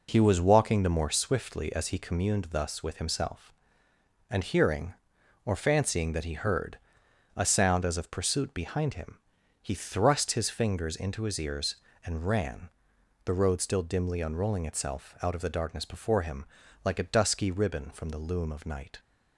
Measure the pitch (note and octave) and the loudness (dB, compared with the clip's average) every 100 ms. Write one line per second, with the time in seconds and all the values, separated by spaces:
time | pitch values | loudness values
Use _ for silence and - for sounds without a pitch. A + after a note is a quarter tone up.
0 | - A2+ G#2+ F2+ F2+ G#2+ - G#2+ F#2 E2 | 2 6 6 6 8 8 8 2 4 2
1 | D2+ - - C3 - - D#2 - - F#2 | 2 0 0 -2 -2 -6 -4 -4 -4 -6
2 | - E2+ G2+ G#2 D#2+ D#2+ D2 - D#2+ - | -4 -2 0 0 -2 -4 -4 -6 -8 -6
3 | E2 - E2 - - _ _ _ _ _ | -6 -2 -4 -6 -20 _ _ _ _ _
4 | _ _ _ G2+ F#2 F3 A2+ D2 D#2+ - | _ _ _ -4 0 2 2 2 -6 -12
5 | _ _ _ _ - F#2+ - D3+ - F2 | _ _ _ _ -4 0 2 2 2 0
6 | D#2+ D#2+ D#2+ D#2 G#2+ F2 - - _ _ | 0 -2 -4 -4 -2 -2 -2 -14 _ _
7 | _ _ _ - G2 - F#2+ F2+ F2+ E2+ | _ _ _ -2 0 4 4 4 2 -2
8 | - - - C#3+ C#3 - D#2+ D3 D3+ E2 | -6 -4 -2 -2 -4 -6 -6 -2 -4 -4
9 | - - _ _ _ _ - - - - | -12 -16 _ _ _ _ -6 -6 -4 4
10 | A#2 D3 - - G#2 - A2+ F#2 D#2+ - | 4 4 0 -2 -4 0 0 0 -4 -4
11 | G2 G2 A2 F#2+ D2+ C#2+ - - _ _ | -6 -4 -4 -4 -4 -4 -6 -8 _ _
12 | - E2 F2 A2 C#2+ A1 F2+ _ _ _ | -8 -4 0 0 -2 -8 -18 _ _ _
13 | _ _ - F#2 G2 F2+ - G2 E2 F#2+ | _ _ -4 2 4 4 0 0 0 0
14 | F2+ F2 D#2 D#2+ G#2 G2+ D#2+ - C#2+ C2+ | 0 0 -2 0 0 0 -2 -4 -4 -6
15 | - - F2+ E2+ F2 E2+ D#2+ D#2 - - | -10 -4 -2 -2 -2 -2 -4 -6 -10 -8
16 | - G#2+ E2 C#2 C#2+ - - - F#2+ F#2 | 2 2 2 -6 -12 -20 -20 -4 -2 -2
17 | F2 A2+ G2+ - G2+ F2+ G#2 D#2 C#2 - | 2 2 4 0 -2 0 0 0 -8 -10
18 | E2 D2+ D#2 F2+ D#2+ D2 D#2+ C#2+ C#2 - | -8 -6 -4 -2 -2 -6 -8 -8 -10 -18
19 | _ _ _ | _ _ _